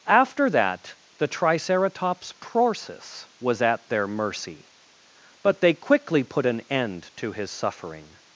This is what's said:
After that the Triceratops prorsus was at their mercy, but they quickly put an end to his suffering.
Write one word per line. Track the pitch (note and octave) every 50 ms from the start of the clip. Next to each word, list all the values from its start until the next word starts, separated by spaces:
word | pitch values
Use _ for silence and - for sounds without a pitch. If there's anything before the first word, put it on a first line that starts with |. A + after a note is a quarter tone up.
| _
After | - G3+ A#3 C4+ C4 - - C#4+ C4
that | E3 B2+ G#2 F#2 F#2 F#2 - - - _ _ _ _
the | - D#3
Triceratops | C#3 - - F3+ D#3+ E3 D#3+ - - F#3 F#3 F#3+ F#3+ - - F#3+ F3+ F3+ - - - - _
prorsus | - - - A#3 A#3+ A#3+ G#3 - - - F2 - - - - - - - _ _
was | A#2+ B2 A#2+ G2+
at | B2 A2+ A#2 - _ _
their | A#2+ G#2+ G2+
mercy, | G2 G#2 G#2+ G#2+ G#2 F2+ - - F#2 D#2+ C#2+ - _ _ _ _ _ _ _ _ _ _ _ - - _ _ -
but | G3+ F#3+ -
they | - F3 D#3+
quickly | - - - C#4 C#4+ - - E3 D3 B2
put | - - D3+ B2+
an | B2 A#2 A2+
end | - _ C#3 C3+ B2 G#2+ F#2 E2+ - - _
to | - - A2
his | F#2 G#2+ G2+ F#2
suffering. | - - - G#2 - - - E2+ D#2+ D#2 D2+ D#2 D#2 - _ _ _